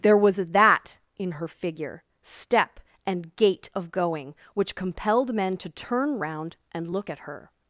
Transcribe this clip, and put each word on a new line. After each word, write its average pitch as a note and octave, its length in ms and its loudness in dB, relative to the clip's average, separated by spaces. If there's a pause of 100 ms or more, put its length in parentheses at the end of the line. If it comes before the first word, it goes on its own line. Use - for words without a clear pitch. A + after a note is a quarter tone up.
There G#3 160 8
was G3+ 200 6
that F#3+ 600 2 (220)
in F3+ 140 -4
her D#3 140 -8
figure, D#3 560 -8 (180)
step, - 580 -2 (260)
and F3 300 -6
gait G3+ 400 2
of F3 160 -8
going D#3+ 440 -4 (180)
which G3 220 -2
compelled G#3+ 580 0
men F#3+ 240 0
to F#3 120 -12
turn C4 500 -4
round D#3 360 -6 (160)
and E3+ 240 -6
look G3 160 -4
at D3 100 -10
her. - 320 -16 (180)